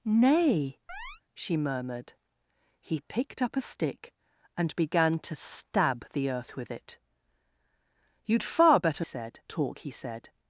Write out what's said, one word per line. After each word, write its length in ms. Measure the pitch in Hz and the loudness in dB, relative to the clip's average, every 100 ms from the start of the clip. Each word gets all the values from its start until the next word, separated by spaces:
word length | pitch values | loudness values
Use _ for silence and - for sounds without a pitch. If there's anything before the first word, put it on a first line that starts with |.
"Nay!" 760 | 220 220 254 320 330 170 139 - - 784 988 1077 _ | 4 4 6 6 4 2 0 -6 -14 -12 -10 -12 _
she 240 | - - 160 | -14 -2 0
murmured. 560 | 147 131 127 120 - _ _ _ _ _ _ _ | 0 -2 -4 -8 -10 _ _ _ _ _ _ _
He 200 | - 160 | -6 -6
picked 420 | _ - 285 - | _ -4 -4 -4
up 140 | 247 - | -4 -2
a 60 | |
stick 520 | - - 147 - - _ _ _ _ - | -6 -4 -4 -4 -18 _ _ _ _ -4
and 180 | 165 - | -2 0
began 420 | 160 170 160 160 | 0 2 2 0
to 160 | - | -4
stab 760 | 156 - - - 208 151 120 - | -10 -10 -12 -2 2 2 0 -6
the 180 | 147 135 | -4 -2
earth 240 | 127 123 | -4 -6
with 160 | - 120 | -12 -10
it. 280 | 117 - - _ _ _ _ _ _ _ _ _ _ _ _ | -10 -12 -20 _ _ _ _ _ _ _ _ _ _ _ _
"You'd 200 | - 226 | -2 0
far 340 | - - 339 214 | 0 4 6 8
better 260 | 165 - | 4 0
said 400 | 170 127 113 - - | -4 -6 -8 -12 -8
talk," 300 | - 135 131 | -2 -2 -4
he 100 | 147 | -10
said. 400 | - 127 113 - _ | -8 -8 -10 -12 _